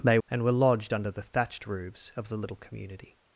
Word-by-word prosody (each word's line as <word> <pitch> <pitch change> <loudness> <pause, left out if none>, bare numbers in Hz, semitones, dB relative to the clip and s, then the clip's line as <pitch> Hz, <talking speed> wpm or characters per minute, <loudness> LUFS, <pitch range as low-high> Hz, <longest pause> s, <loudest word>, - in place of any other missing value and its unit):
They 115 -3 +8
and 120 -1 -1
were 120 - +5
lodged 125 -3 +4
under 105 -2 -1
the 105 - -9
thatched 115 +4 -2
roofs 95 -3 -7
of 120 -4 -7
the 110 - -5
little - - -7
community. 95 -1 -15
110 Hz, 215 wpm, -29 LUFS, 100-120 Hz, -, They